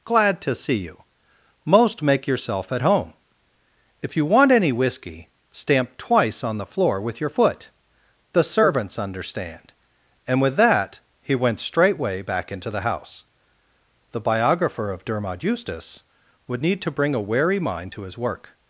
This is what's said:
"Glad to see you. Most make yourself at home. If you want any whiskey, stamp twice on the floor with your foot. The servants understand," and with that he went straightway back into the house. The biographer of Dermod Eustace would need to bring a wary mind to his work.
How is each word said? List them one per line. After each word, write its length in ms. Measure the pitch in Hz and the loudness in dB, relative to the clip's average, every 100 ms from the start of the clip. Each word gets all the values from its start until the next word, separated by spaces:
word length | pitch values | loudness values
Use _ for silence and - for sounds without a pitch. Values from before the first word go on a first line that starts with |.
"Glad 380 | - 226 208 180 | 2 2 4 2
to 140 | - | -2
see 220 | 120 - 113 | -4 0 -2
you. 260 | 85 - _ _ _ _ _ _ | -2 -12 _ _ _ _ _ _
Most 380 | - 196 240 - | 4 4 4 2
make 240 | 147 135 | 2 2
yourself 460 | - 127 - 98 - | 0 -4 -2 -4 -4
at 100 | 123 | 0
home. 320 | 139 196 82 _ _ _ _ _ _ _ _ _ | 2 2 -2 _ _ _ _ _ _ _ _ _
If 160 | 147 165 | -6 -2
you 80 | |
want 260 | 151 226 277 | 4 6 6
any 200 | 247 170 | 6 4
whiskey, 580 | 117 131 - - 80 - _ _ | 2 0 -2 -12 -16 -20 _ _
stamp 440 | - - 135 123 - | -10 2 2 2 -8
twice 460 | - 233 120 - | 0 2 2 -2
on 140 | 120 107 | -6 -6
the 80 | |
floor 340 | 98 - 175 98 | -6 0 0 0
with 220 | 113 - | -4 -4
your 80 | 151 | -4
foot. 420 | - 208 - - _ _ _ _ _ _ | 2 2 0 -16 _ _ _ _ _ _
The 120 | 180 | 0
servants 540 | 156 - 208 143 101 - | 2 2 2 2 -4 -6
understand," 760 | 98 92 - - 87 80 _ _ _ _ _ _ - | -6 -6 -8 -8 -10 -12 _ _ _ _ _ _ -2
and 140 | 131 | 2
with 160 | 135 139 | 2 4
that 440 | 233 131 95 - _ _ | 4 4 0 -8 _ _
he 140 | - 131 | -2 0
went 240 | 123 110 | 2 0
straightway 600 | - - 185 160 120 95 | -2 2 2 2 -4 -4
back 280 | 98 92 - | -4 -4 -4
into 200 | 98 113 | -8 -6
the 180 | 104 113 | -4 -2
house. 380 | 90 - - _ _ _ _ _ _ _ _ _ | -4 -8 -20 _ _ _ _ _ _ _ _ _
The 100 | 117 | -6
biographer 680 | 110 113 120 175 170 - 104 | -2 2 2 2 -2 -2 -6
of 140 | 90 | -6
Dermod 400 | - 107 101 90 | -4 -4 -4 -4
Eustace 600 | 180 240 - 82 - - _ _ _ _ - | -4 -4 -6 -10 -10 -14 _ _ _ _ -8
would 160 | 120 | -2
need 180 | 156 196 | -2 -2
to 80 | 165 | -4
bring 240 | 143 143 131 | 0 0 0
a 60 | |
wary 380 | 101 117 165 196 | 0 0 0 0
mind 320 | 143 85 92 | -2 -4 -8
to 100 | - | -10
his 160 | 95 104 | -12 -6
work. 400 | 117 - - _ | -6 -6 -12 _